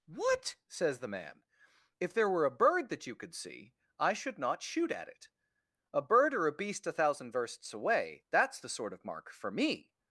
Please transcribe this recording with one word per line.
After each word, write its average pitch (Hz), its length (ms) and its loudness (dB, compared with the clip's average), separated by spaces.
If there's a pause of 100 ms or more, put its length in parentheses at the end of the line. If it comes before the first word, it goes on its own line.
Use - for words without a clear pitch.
"What!" 453 480 0 (120)
says 143 320 -2
the 123 80 -8
man. 90 360 -8 (560)
"If 180 120 -2
there 220 180 2
were 170 160 4
a 127 120 0
bird 294 320 6
that - 160 -6
you 120 100 -8
could 95 200 -14
see, 85 400 -14 (240)
I 170 140 2
should 214 260 -6
not 131 240 -2
shoot - 280 -2
at 85 160 -6
it. - 220 -20 (640)
A 143 80 2
bird 247 320 6
or 180 140 2
a 147 80 0
beast 202 320 -6
a 160 60 -4
thousand 143 380 0
versts 120 400 -4
away, 107 600 -2
that's 233 280 4
the 123 100 -12
sort 101 240 -4
of 90 120 -16
mark 82 240 -8
for - 220 -6
me." 185 420 -2 (160)